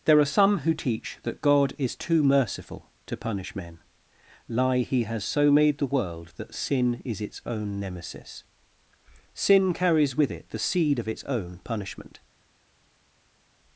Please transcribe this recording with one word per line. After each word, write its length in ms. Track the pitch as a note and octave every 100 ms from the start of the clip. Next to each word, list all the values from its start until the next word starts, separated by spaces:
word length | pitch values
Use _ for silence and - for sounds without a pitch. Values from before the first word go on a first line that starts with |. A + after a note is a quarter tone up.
There 140 | - D3+
are 60 |
some 340 | C#3+ - G3+ G3
who 140 | C#3+
teach 460 | D3 C3+ A2 - -
that 180 | A#2+ -
God 320 | D3 C#3+ C#3 -
is 180 | C3
too 280 | - - E3
merciful 680 | C#3+ C#3 A#2+ - - F2 - _
to 100 | -
punish 400 | A#2+ A#2 G2+ F#2+
men; 240 | G2 E2+ E2 _ _ _ _ _ - -
lie 320 | A#2 B2+ B2+
He 240 | A#2+ B2+
has 200 | G#2+ A2+
so 280 | - - D3
made 260 | C#3+ D3+ C#3+
the 80 |
world 480 | C3 B2+ F#2 E2 E2+ -
that 180 | -
sin 460 | - - C3+ B2 A#2+
is 160 | B2+ G2
its 200 | G#2 -
own 340 | B2+ A2 G#2 G2+
Nemesis, 640 | G2 F2+ - - - - _ _ _ _ _ _ _ - _
sin 380 | - - G3 F#3+
carries 440 | D#3+ F3+ D#3+ C#3+ B2+
with 140 | C3+
it 200 | E2 -
the 80 | A2
seed 400 | - F#3 D3+ C3
of 100 | G#2+
its 160 | -
own 360 | - B2 F2 F2+
punishment. 560 | - A2 F#2+ - - - _ _ _ _ _ _ _ _ _ _ _ _ _ _ _